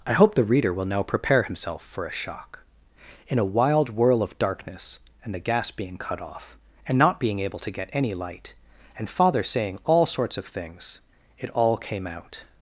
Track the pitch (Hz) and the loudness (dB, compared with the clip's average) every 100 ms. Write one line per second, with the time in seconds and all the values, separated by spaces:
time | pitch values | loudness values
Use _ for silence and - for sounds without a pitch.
0 | - 117 208 139 107 131 110 90 95 101 | 0 4 6 6 4 4 2 0 0 0
1 | 98 - - 135 - 90 - 80 - - | 0 -2 4 2 2 -6 -6 -10 -10 -8
2 | 82 - - 82 - - _ _ _ _ | -8 -6 -8 -10 -16 -20 _ _ _ _
3 | - - - 127 98 104 131 151 131 107 | -20 -20 -2 0 2 4 4 4 2 4
4 | 120 120 101 - 101 95 - 92 - - | 4 4 0 0 -2 -2 -10 -14 -14 -14
5 | - _ 113 95 101 117 - - 92 92 | -18 _ -10 -6 0 0 -2 -8 -10 -8
6 | - 87 82 78 - - _ _ - 127 | -8 -6 -8 -14 -18 -20 _ _ 0 4
7 | 160 - 117 101 98 90 - 98 95 139 | 4 4 -4 -2 -4 -6 -10 -8 -6 -4
8 | 127 90 90 87 - - - - - - | -4 -4 -8 -10 -16 -18 -20 -20 -20 -10
9 | 110 - 180 135 - 123 101 95 - 170 | -8 2 2 4 -2 -2 -2 -4 2 4
10 | 160 - 117 - - 98 82 87 - - | 4 0 -2 -4 -8 -10 -10 -12 -12 -12
11 | _ _ _ _ - - 117 110 - 101 | _ _ _ _ -6 2 2 2 -4 -6
12 | 90 85 - - - _ | -6 -10 -14 -18 -18 _